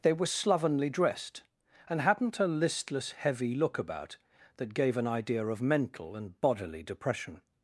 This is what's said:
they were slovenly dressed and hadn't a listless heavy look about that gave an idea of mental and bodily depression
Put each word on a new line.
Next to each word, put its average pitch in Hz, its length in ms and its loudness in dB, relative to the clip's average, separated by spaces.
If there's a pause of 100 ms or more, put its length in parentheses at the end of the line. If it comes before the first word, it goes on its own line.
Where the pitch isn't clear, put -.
they 160 120 6
were 170 120 0
slovenly 156 640 2
dressed - 540 -2 (460)
and 165 120 -2
hadn't 208 380 2
a 196 80 4
listless 156 640 -2
heavy 123 440 -2
look 147 220 0
about 80 400 -6 (400)
that 110 160 -6
gave 127 240 2
an 120 100 0
idea 113 380 0
of 110 160 -2
mental 123 540 0
and 104 260 -8
bodily 92 420 0
depression - 580 -6 (220)